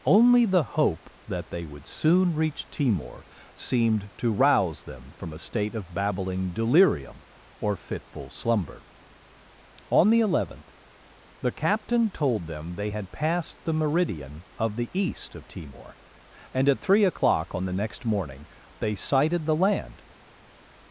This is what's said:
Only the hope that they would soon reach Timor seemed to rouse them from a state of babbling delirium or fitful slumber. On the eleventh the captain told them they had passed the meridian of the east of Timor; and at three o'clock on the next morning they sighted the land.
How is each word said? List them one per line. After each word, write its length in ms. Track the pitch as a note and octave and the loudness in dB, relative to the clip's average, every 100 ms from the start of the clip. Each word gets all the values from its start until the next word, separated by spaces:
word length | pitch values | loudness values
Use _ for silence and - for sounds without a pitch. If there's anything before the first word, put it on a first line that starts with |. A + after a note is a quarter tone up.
Only 420 | - F#3+ A#3+ B3 | 6 6 8 6
the 180 | A3+ F#3 | 6 2
hope 480 | C3+ - B2 E2 - - - | 2 2 2 0 -10 -20 -6
that 220 | F2+ E2+ | -4 -4
they 140 | F2 | -6
would 220 | D#2+ C#2+ | -6 -8
soon 480 | - - D#3 F3+ F#3 | -12 -2 2 4 2
reach 360 | D#3 D#3+ - - | 0 -2 -4 -12
Timor 540 | - C#3 F#2 B1 A1+ - - - | 0 2 2 -2 -12 -18 -20 -20
seemed 560 | - - B2 A#2 A2 G2+ - | -16 -2 0 2 0 -2 -2
to 140 | A#2+ | -2
rouse 540 | G#2 C3+ B2+ F2+ - | 2 4 4 0 -4
them 280 | - C2 C2 | -10 -12 -12
from 160 | - F2 | -10 -8
a 80 | D#2 | -8
state 360 | - A2+ G#2 | -6 -4 -2
of 180 | A2 E2+ | -4 -6
babbling 600 | F2 G2+ G2 F#2 F#2 F#2 | -4 -2 -2 -2 -2 -2
delirium 720 | F2+ A2+ D3 F#3+ D2+ C2 - - - - - | -2 2 4 4 2 -6 -16 -20 -20 -20 -4
or 160 | G#2 | -4
fitful 560 | G2 - F2+ - D#2+ C#2 | -4 -4 -8 -6 -10 -10
slumber. 520 | - A2+ A2 E2+ A1+ - - - - - - - - - - - | -4 0 0 0 -10 -18 -20 -20 -20 -20 -20 -20 -20 -20 -20 0
On 200 | C3 G3 | 4 6
the 100 | A#3 | 4
eleventh 520 | G#3+ C#3 F2+ C#2 - - - - - - - - | 4 2 0 -6 -18 -20 -20 -20 -20 -20 -20 -4
the 100 | B2+ | -4
captain 580 | - D#3 G#3+ - A#3+ A3 | 0 -2 -2 0 0 0
told 380 | - C#3+ A2 E2 | 0 0 0 -2
them 280 | D2+ D#2+ | -6 -6
they 160 | F2 G#2+ | -4 -4
had 220 | G#2 G2 | -4 -8
passed 460 | - D#3 F3 - - | -4 -2 -2 -4 -8
the 100 | - | -4
meridian 720 | D#3 D#3 D#3+ D#3+ E2 C#2 D2+ - - | 0 0 0 0 -2 -8 -10 -14 -4
of 180 | A2 G#2 | -2 -2
the 140 | A#2+ | -2
east 420 | F#3 F3+ - - E2 | 0 -2 -4 -10 -14
of 120 | D#2 | -10
Timor; 500 | F#2+ D2+ C2 A1 - - - - - - | -10 -10 -12 -18 -20 -20 -20 -20 -20 -6
and 160 | C3 C3+ | 0 2
at 100 | C3+ | 0
three 240 | - G#3 | 2 4
o'clock 500 | G3 - B2+ E2+ E2+ | 4 2 2 2 0
on 120 | F#2 F#2 | -4 -2
the 80 | |
next 320 | F#2 G#2+ - A#2 | -2 -4 -4 -2
morning 420 | G#2 D2+ C2+ D2+ - - - | 0 -2 -10 -16 -20 -20 -6
they 160 | G#2+ G#2+ | -4 -4
sighted 500 | - C#3+ D#3 E3+ D3+ | 0 2 2 0 0
the 100 | D#3 | 0
land. 480 | F#3+ F3+ A#1+ - - - - - - - - - - | 2 0 -4 -16 -20 -20 -20 -20 -20 -20 -20 -20 -20